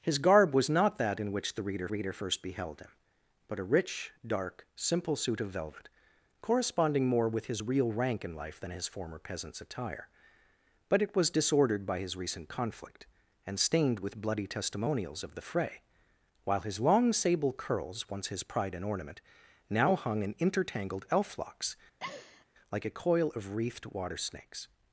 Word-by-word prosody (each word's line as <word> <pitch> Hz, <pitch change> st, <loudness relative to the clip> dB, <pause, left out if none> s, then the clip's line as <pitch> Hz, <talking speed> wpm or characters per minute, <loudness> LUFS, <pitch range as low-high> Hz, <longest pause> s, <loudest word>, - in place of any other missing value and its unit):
His 160 Hz, -3 st, +2 dB
garb 185 Hz, 0 st, +8 dB
was 135 Hz, 0 st, +5 dB
not 185 Hz, +7 st, +5 dB
that 110 Hz, -4 st, 0 dB
in 105 Hz, -1 st, -3 dB
which 100 Hz, -1 st, -2 dB
the 110 Hz, -, -5 dB
reader 95 Hz, -2 st, -4 dB
reader 105 Hz, -2 st, -3 dB
first 95 Hz, -1 st, -2 dB
beheld 90 Hz, -5 st, -8 dB
him, -, -, -17 dB, 0.6 s
but -, -, -7 dB
a -, -, -5 dB
rich, -, -, +2 dB, 0.2 s
dark, 95 Hz, -5 st, -4 dB
simple 170 Hz, -3 st, +1 dB
suit 120 Hz, -4 st, 0 dB
of 110 Hz, -4 st, -3 dB
velvet, 80 Hz, -6 st, -8 dB, 0.5 s
corresponding 170 Hz, -, +3 dB
more 120 Hz, -2 st, +4 dB
with 110 Hz, 0 st, -2 dB
his 110 Hz, -4 st, -3 dB
real 125 Hz, +1 st, +2 dB
rank 120 Hz, 0 st, -1 dB
in 85 Hz, -, -7 dB
life 75 Hz, -, -10 dB
than -, -, -8 dB
his 90 Hz, 0 st, -3 dB
former 80 Hz, -3 st, -10 dB
peasant's -, -, -8 dB
attire; -, -, -8 dB, 0.8 s
but 200 Hz, +1 st, +5 dB
it 205 Hz, -1 st, 0 dB
was 180 Hz, -6 st, +5 dB
disordered 145 Hz, -10 st, +4 dB
by 95 Hz, -2 st, -2 dB
his 95 Hz, -1 st, -4 dB
recent 90 Hz, -3 st, -5 dB
conflict, -, -, -7 dB, 0.4 s
and 95 Hz, +1 st, -5 dB
stained 140 Hz, -9 st, +4 dB
with 100 Hz, +2 st, -7 dB
bloody 110 Hz, -2 st, -2 dB
testimonials -, -, -2 dB
of -, -, -15 dB
the -, -, -9 dB
fray; -, -, -3 dB, 0.6 s
while 100 Hz, 0 st, +1 dB
his 105 Hz, -1 st, -5 dB
long, 210 Hz, -, +6 dB
sable 175 Hz, -9 st, +3 dB
curls, 110 Hz, -3 st, -4 dB
once 100 Hz, -1 st, -5 dB
his 95 Hz, -2 st, -4 dB
pride 95 Hz, -2 st, -3 dB
and 90 Hz, +3 st, -7 dB
ornament, 105 Hz, -2 st, -5 dB, 0.5 s
now 120 Hz, -, +5 dB
hung 110 Hz, -7 st, -2 dB
in 100 Hz, +2 st, -5 dB
intertangled 165 Hz, -, -1 dB
elf 195 Hz, +3 st, +2 dB
locks, -, -, -4 dB, 1.0 s
like -, -, -3 dB
a -, -, -8 dB
coil 170 Hz, -3 st, +3 dB
of 100 Hz, -3 st, -7 dB
wreathed 115 Hz, +2 st, -3 dB
water 90 Hz, -4 st, -6 dB
snakes. -, -, -6 dB
110 Hz, 175 wpm, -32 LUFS, 95-150 Hz, 1.0 s, garb